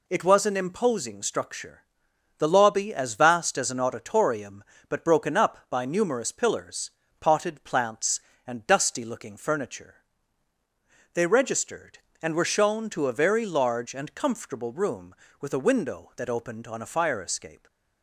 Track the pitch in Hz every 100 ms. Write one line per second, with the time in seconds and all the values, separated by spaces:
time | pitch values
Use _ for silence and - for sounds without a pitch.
0 | _ 180 175 196 208 196 185 185 247 220
1 | 120 101 - - - - 85 71 _ _
2 | _ _ _ _ 151 190 208 196 202 190
3 | 131 107 151 170 - - 123 127 127 123
4 | - 220 175 110 101 101 _ _ _ -
5 | - 156 151 170 214 - _ 127 127 180
6 | 202 123 110 - 233 120 87 - - _
7 | _ _ 160 151 180 151 - 135 113 110
8 | - - _ _ - 123 107 190 - -
9 | 113 113 113 101 - 151 120 - 87 _
10 | _ _ _ _ _ _ _ _ _ _
11 | _ 175 170 233 269 202 - 87 - -
12 | _ _ 165 160 160 - 208 220 220 190
13 | 135 117 170 220 220 156 123 120 120 131
14 | 151 - 294 226 - 123 120 131 196 104
15 | 90 _ _ _ 143 139 160 262 135 87
16 | 85 - 123 117 120 110 117 113 110 165
17 | 170 113 85 - 82 - _ _ _ _